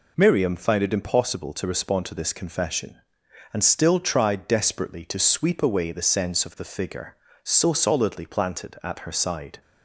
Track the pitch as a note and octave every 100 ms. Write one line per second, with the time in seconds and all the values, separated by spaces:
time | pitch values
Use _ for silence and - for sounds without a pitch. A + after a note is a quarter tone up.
0 | _ - G3+ A#2+ F#2 F2 - G#2 G2 G#2
1 | - B2 - F#2 C#2+ - F#2 F2+ - F#2+
2 | E2+ E2+ D#2+ - F2 - E2+ - - -
3 | _ _ _ - - G#2+ - - D#3+ F3+
4 | F3 C3+ G#2+ G2+ - A2 - - F#2 E2+
5 | E2+ F#2+ - - E3+ E3+ C#3 G2 E2+ E2
6 | - G2+ F2+ F2 - - F2+ - F#2 -
7 | - _ _ _ - - E3+ D#3 - D3+
8 | G#2+ - E2 - F#2 F2 - - F2 -
9 | - - F#2 E2 D2 - _ _